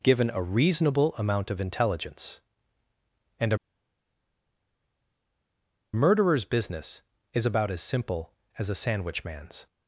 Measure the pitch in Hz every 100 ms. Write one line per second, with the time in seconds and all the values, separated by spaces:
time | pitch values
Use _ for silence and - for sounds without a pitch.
0 | 127 123 117 104 90 104 165 165 156 139
1 | 151 - 104 101 95 95 95 - 117 85
2 | - - - - _ _ _ _ _ _
3 | _ _ _ _ 113 104 _ _ _ _
4 | _ _ _ _ _ _ _ _ _ _
5 | _ _ _ _ _ _ _ _ _ 110
6 | 151 208 190 147 101 120 - 85 - -
7 | _ _ _ 120 110 110 104 90 - 127
8 | - 85 82 _ _ - 101 98 - 104
9 | 85 80 85 76 76 - - _